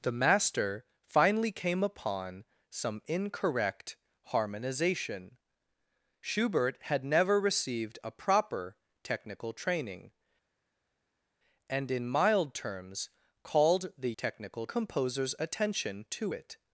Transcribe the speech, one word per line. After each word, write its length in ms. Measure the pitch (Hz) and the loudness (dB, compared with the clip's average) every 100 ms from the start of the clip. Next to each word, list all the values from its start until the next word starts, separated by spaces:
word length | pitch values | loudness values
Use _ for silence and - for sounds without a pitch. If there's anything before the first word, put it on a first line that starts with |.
The 100 | 127 | -2
master 720 | 120 135 202 - - 101 101 _ _ | 2 4 4 2 0 -2 -4 _ _
finally 460 | _ 151 175 214 226 | _ 4 6 4 0
came 320 | - 175 180 | -2 -2 0
upon 600 | 196 - 107 98 92 92 - _ _ | 0 -2 -4 -2 -4 -10 -16 _ _
some 320 | - 120 107 | -6 -4 -4
incorrect 920 | - 175 202 - 185 123 101 - - - _ _ | -4 -4 -2 -2 0 2 0 -2 -16 -16 _ _
harmonization 1160 | - 117 107 104 127 131 175 180 - 98 92 - _ _ _ _ _ _ _ _ | -2 0 0 -2 -4 0 0 0 -6 -8 -12 -20 _ _ _ _ _ _ _ _
(Schubert 580 | - - 233 165 123 - | -4 0 2 2 2 -2
had 240 | - 143 | -2 -2
never 340 | 135 156 185 202 | 4 4 6 4
received 600 | 196 190 - 120 110 - | 2 0 -2 -2 -4 -6
a 60 | 113 | -10
proper 680 | - - 196 214 101 92 - _ _ | -4 4 4 2 -6 -6 -12 _ _
technical 500 | - 120 110 101 113 | -6 -4 -4 -8 -8
training) 580 | - - 175 117 92 98 _ _ _ _ _ _ _ _ _ _ _ _ _ _ _ _ | -4 -2 -2 -4 -10 -16 _ _ _ _ _ _ _ _ _ _ _ _ _ _ _ _
and 220 | 135 131 | -2 0
in 160 | 127 120 | -2 0
mild 460 | 139 190 214 147 | 4 4 4 0
terms 560 | - 117 95 92 95 - _ _ _ | -4 -8 -8 -10 -10 -12 _ _ _
called 500 | - 151 156 185 175 - | 0 4 6 4 0 -4
the 140 | 127 110 | -4 -2
technical 500 | 117 - 104 - 113 | -6 -6 -10 -8 -4
composer's 680 | 240 220 147 127 127 135 - | -4 -2 0 0 0 -4 -4
attention 680 | 165 - 214 - 107 98 107 | -6 -2 -2 -2 -4 -8 -10
to 240 | - 208 | -6 -4
it. 240 | 95 - - _ | -4 -10 -20 _